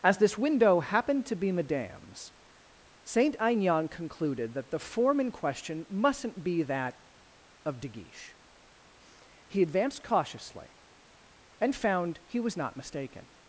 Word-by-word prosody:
As 185 +1 +7
this 210 +1 +5
window 230 - +6
happened 240 - +1
to 225 - -2
be 195 -2 0
Madame's, 175 -2 -5 0.7
Saint 255 +4 +3
Aignan 190 -9 +3
concluded 150 -8 -5
that 135 - -7
the 160 - -2
form 255 - +2
in 255 -3 0
question 160 - -5
mustn't 230 - 0
be 175 -2 +1
that 135 -4 -3 0.7
of 140 -5 -4
De 140 - -8
Guiche. 110 -8 -16 1.1
He 200 - 0
advanced 190 - +1
cautiously, - - -2 0.8
and 275 - +2
found 180 - 0
he 240 - -3
was 235 -5 -2
not 155 -5 -5
mistaken. 135 0 -10
185 Hz, 135 wpm, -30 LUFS, 155-235 Hz, 1.1 s, As